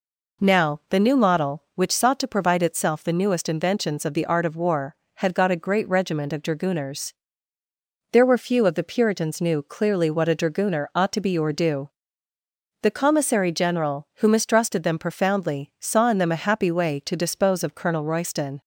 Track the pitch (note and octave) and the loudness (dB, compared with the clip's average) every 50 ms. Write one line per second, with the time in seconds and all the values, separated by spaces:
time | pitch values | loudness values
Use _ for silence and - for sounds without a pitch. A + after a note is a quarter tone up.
0 | _ _ _ _ _ _ _ _ G3 G3 F#3+ F3+ E3 D3+ D3 - _ _ - F#3+ | _ _ _ _ _ _ _ _ 2 4 4 4 2 2 -2 -6 _ _ 0 2
1 | G3+ A#3+ C#4+ C4+ A3 F#3 F3+ E3 D3+ C#3+ C#3+ E3 _ _ _ - F#3 F3+ - - | 4 4 4 4 4 4 4 2 0 -2 -4 -8 _ _ _ -4 -2 -2 0 2
2 | - B3 C4+ _ C4+ A#3 - G#3 E3+ F3+ F3 F3 F3 E3 - - - F3 D#3 D3+ | 2 2 2 _ -4 -4 -2 0 0 2 2 2 0 -2 -2 -2 -2 -2 -2 -2
3 | - F3 E3+ F3 G3 G#3 F#3 E3 - - D#3+ D#3 F3 F3+ G3+ G#3 - E3+ D3 D3 | -4 -2 -2 0 0 0 -2 -2 -2 -4 -4 -2 0 -2 -2 -2 -2 -4 -4 -4
4 | - D#3+ D3 E3 - - E3 E3+ E3 E3 D#3 E3 E3+ F3+ E3 C#3+ C3+ D3 - _ | -6 -4 -4 -4 -2 0 -2 -2 -2 -2 -4 -2 -2 -2 0 -2 -4 -8 -12 _
5 | _ _ _ - - F#3 F3+ - F#3 F#3 F#3 E3 - F#3+ G3 A3 - - F#3 F#3 | _ _ _ -4 -4 -2 0 2 2 2 0 -2 -2 -2 -2 -2 0 0 0 -2
6 | F#3+ - E3+ D3+ C#3+ C#3+ D#3+ D3 - - D#3+ D3+ - F#3 F#3 D#3+ C#3 C3+ D3+ - | 0 0 -4 -4 -4 -4 -6 -6 -4 -6 -4 -2 -2 -2 -2 -4 -6 -8 -10 -10
7 | - - _ _ _ _ _ _ _ _ _ _ _ _ _ _ _ _ _ _ | -12 -12 _ _ _ _ _ _ _ _ _ _ _ _ _ _ _ _ _ _
8 | _ _ - A#3 B3+ B3+ B3+ A3+ - - B3 B3 A3+ F3+ D#3 F3+ E3 - - - | _ _ 4 6 6 6 4 0 0 0 0 2 2 2 2 0 -6 -4 0 0
9 | A#3 A3 F#3+ - E3 D#3 D3+ - F3 E3+ D#3+ D3 - _ - - A3 G#3 G#3 F3+ | 0 0 0 -2 -4 -6 -4 -2 0 0 0 -2 -4 _ -6 -2 0 0 2 2
10 | E3+ D#3 D3+ E3 D#3+ E3 D#3+ D3+ E3+ D#3+ D3+ - G3+ G#3 F3+ D3 - - _ F3 | 0 0 0 0 0 0 0 0 -2 -2 0 0 -2 0 0 -2 -4 -4 _ 0
11 | F#3 G3+ - G#3+ F3+ G3 F3+ E3 D#3 D#3 D3+ - F3 D#3+ D3 C#3 C#3 - _ _ | 0 0 -2 -2 -2 0 0 0 0 -2 0 0 0 0 0 -2 -6 -10 _ _
12 | _ _ _ _ _ _ _ _ _ _ _ _ _ _ _ _ - G#3+ _ - | _ _ _ _ _ _ _ _ _ _ _ _ _ _ _ _ -2 -2 _ 2
13 | C4+ D4 D#4 D#4 C#4+ - B3 G#3 F#3+ F3 D#3+ - F3+ F3 F3 E3+ D#3 D3 C#3+ C#3+ | 2 2 4 2 2 2 0 0 0 0 0 0 -2 0 0 0 -2 -2 -4 -6
14 | - _ _ _ - G#3+ G#3+ A3+ - - A#3 A3 A#3 - - F3+ D#3+ F3 D#3+ D#3+ | -10 _ _ _ 2 2 4 2 2 2 2 2 2 2 -4 -2 -2 -2 -4 -2
15 | - F3 - - G3 F#3+ G3+ G3 F3 F3 C#3+ C#3 C#3+ _ _ _ - - - A3 | -4 -8 -4 -2 0 0 0 0 -2 -4 -4 -4 -8 _ _ _ -10 0 2 2
16 | A#3 A#3+ A3 F#3+ F3+ E3 E3 D#3 - G#3 G#3+ - G3+ F3 E3 F3 F3 D#3+ C#3+ C#3+ | 2 4 2 2 2 2 0 0 0 -2 0 2 0 0 2 0 0 0 -2 -4
17 | _ - F3+ D#3+ F3 E3 - _ G3 G3 F#3+ F3 - D3+ _ - - F3 E3 D#3 | _ -6 -4 -4 -4 -4 0 _ 2 2 2 0 -2 -6 _ -4 -2 -2 -2 0
18 | D3 D#3 D#3+ E3 E3+ - - E3 D3 C#3 C3+ C#3+ _ | -2 -2 -2 -4 -4 -4 -6 -6 -6 -6 -8 -12 _